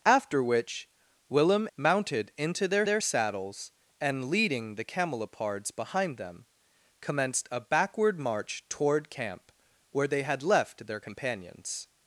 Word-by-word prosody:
After 225 Hz, -, +6 dB
which, 120 Hz, -1 st, 0 dB, 0.4 s
Willem 185 Hz, -, +5 dB
mounted 155 Hz, -, +2 dB
into 175 Hz, +6 st, 0 dB
their 205 Hz, +2 st, +4 dB
their 210 Hz, +1 st, +3 dB
saddles, 100 Hz, -, -1 dB, 0.3 s
and, 135 Hz, -3 st, -1 dB
leading 135 Hz, -, +2 dB
the 115 Hz, -, -6 dB
camelopards 110 Hz, -, -3 dB
behind 165 Hz, +5 st, -2 dB
them, 90 Hz, -1 st, -12 dB, 0.6 s
commenced 135 Hz, -5 st, 0 dB
a 125 Hz, 0 st, -3 dB
backward 185 Hz, -, +2 dB
march 110 Hz, -6 st, -4 dB
toward 150 Hz, +1 st, +1 dB
camp, 110 Hz, -9 st, -8 dB, 0.4 s
where 140 Hz, +1 st, +1 dB
they 140 Hz, -2 st, 0 dB
had 140 Hz, -2 st, -1 dB
left -, -, +2 dB
their 105 Hz, -1 st, -6 dB
companions. 105 Hz, -2 st, -6 dB
140 Hz, 130 wpm, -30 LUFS, 110-180 Hz, 0.6 s, After